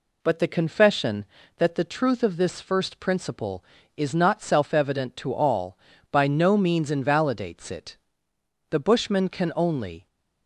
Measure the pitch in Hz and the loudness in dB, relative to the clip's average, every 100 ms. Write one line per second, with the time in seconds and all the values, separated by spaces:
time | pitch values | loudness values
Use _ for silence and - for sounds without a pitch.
0 | _ _ 160 165 165 - 165 - 208 - | _ _ -2 0 0 0 -2 4 4 4
1 | 120 104 104 - - _ 170 170 170 - | -4 -4 -8 -20 -20 _ 0 0 -6 0
2 | 254 247 226 165 180 - - 190 180 - | 0 2 0 0 -2 -2 -4 -2 -2 -6
3 | - 185 - 120 107 92 _ - _ - | -4 -2 -4 -6 -8 -8 _ -20 _ -6
4 | 147 165 175 - - 156 143 156 139 135 | -2 2 2 2 0 2 2 0 0 -2
5 | 127 - 139 123 143 107 92 - _ - | -6 -8 -6 0 0 0 -4 -12 _ -20
6 | _ 143 143 143 175 208 180 170 147 143 | _ 0 2 2 4 4 2 0 0 -2
7 | 127 147 156 104 92 85 - 82 - - | 2 2 0 -4 -8 -12 -12 -12 -12 -20
8 | _ _ _ _ _ _ _ 156 160 233 | _ _ _ _ _ _ _ -2 2 0
9 | - 196 185 - 180 151 170 147 95 85 | 2 -2 -2 -2 -4 0 -2 -2 -6 -10
10 | _ _ _ _ | _ _ _ _